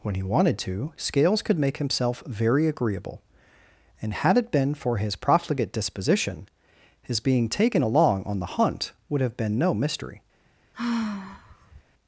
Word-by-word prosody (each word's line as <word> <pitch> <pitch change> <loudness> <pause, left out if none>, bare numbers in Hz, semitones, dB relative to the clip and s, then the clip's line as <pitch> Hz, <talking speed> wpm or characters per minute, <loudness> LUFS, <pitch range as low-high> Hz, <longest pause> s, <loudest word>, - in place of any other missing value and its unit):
When 105 -3 -4
he 95 - -4
wanted 95 - +2
to, 110 - -5
Scales 175 +10 +2
could 210 -7 0
make 140 +1 0
himself 125 -4 -1
very 120 +6 +2
agreeable, 120 - -3 0.8
and 110 -1 -5
had 155 - +2
it 240 -1 +2
been 140 -1 +2
for 120 -5 -2
his 105 -1 -2
profligate - - +1
disposition, - - -1 0.5
his 120 -3 -2
being 125 -2 +2
taken 220 - +2
along 100 -3 +3
on 100 -2 -4
the 90 - -5
hunt - - -1 0.2
would 145 -2 -1
have 125 -2 -1
been 110 -2 -2
no 175 +6 +2
mystery. 150 - -4
125 Hz, 150 wpm, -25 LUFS, 110-150 Hz, 0.8 s, along